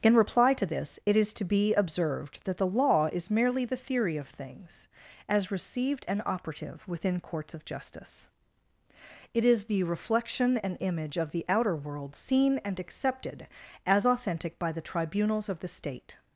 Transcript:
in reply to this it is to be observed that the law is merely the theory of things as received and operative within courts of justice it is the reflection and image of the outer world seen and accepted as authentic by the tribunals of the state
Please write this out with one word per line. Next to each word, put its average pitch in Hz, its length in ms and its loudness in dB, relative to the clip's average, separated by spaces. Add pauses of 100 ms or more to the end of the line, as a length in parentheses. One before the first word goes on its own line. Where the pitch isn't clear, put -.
in 226 120 8
reply 240 400 6
to 208 100 0
this 147 400 -6
it 208 100 4
is 214 180 4
to - 100 -4
be 202 320 2
observed 156 720 0
that 185 120 -2
the 190 100 2
law 190 460 4
is 175 160 -4
merely 247 360 2
the 247 120 -4
theory 226 400 -2
of 139 100 -6
things - 600 -14 (420)
as 208 220 0
received 247 560 -2
and 202 180 -2
operative 160 640 -6
within 180 320 -2
courts - 340 -8
of 156 120 -12
justice - 600 -12 (1040)
it 233 120 2
is 233 200 6
the 202 180 2
reflection 233 760 0
and 185 220 -2
image 165 380 -2
of 160 140 -2
the 165 160 -4
outer 208 280 2
world 143 400 -8
seen 269 500 2
and 202 140 -4
accepted - 680 -4 (380)
as 196 200 4
authentic 196 520 0
by 170 140 0
the 160 100 -4
tribunals 202 680 -2
of 175 100 -4
the 185 80 -8
state - 500 -8 (180)